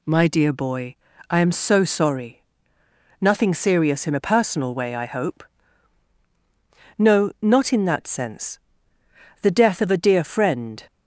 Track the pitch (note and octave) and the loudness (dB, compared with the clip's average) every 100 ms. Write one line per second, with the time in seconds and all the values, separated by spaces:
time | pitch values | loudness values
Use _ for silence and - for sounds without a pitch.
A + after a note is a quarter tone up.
0 | - D#3+ E3+ D#3+ D3+ C3+ C3+ B2+ B2 - | 0 2 2 2 0 0 -6 -6 -10 -16
1 | _ _ - F3 F3 E3+ - G3+ F3+ - | _ _ -4 0 2 0 0 2 2 0
2 | D3+ C3 A#2 - _ _ _ _ _ _ | -2 -2 -10 -18 _ _ _ _ _ _
3 | _ _ G3 G#3 G#3 E3 G3+ F3+ D#3 C#3+ | _ _ 0 2 0 0 0 2 2 -2
4 | E3 C#3+ - A3+ A3 D#3+ B2+ B2 B2 A#2+ | -4 -6 0 0 0 -4 -6 -6 -6 -6
5 | A#2+ B2+ C3+ _ - _ _ _ _ _ | -8 -6 -8 _ -20 _ _ _ _ _
6 | _ _ _ _ _ _ _ _ - - | _ _ _ _ _ _ _ _ -20 2
7 | G#3+ G3+ G3+ - G#3+ B3+ C4+ A3+ F#3 D3+ | 4 4 2 -2 2 2 2 0 0 -2
8 | - - A#2+ - - - _ _ _ _ | -6 -8 -8 -8 -16 -16 _ _ _ _
9 | _ _ - _ G3+ F3+ A3+ F3 F#3+ F#3+ | _ _ -20 _ 0 4 2 2 -2 0
10 | G#3 F#3 D#3 - G3+ A#2+ A#2 A2 - _ | 2 2 0 0 0 -2 -8 -14 -20 _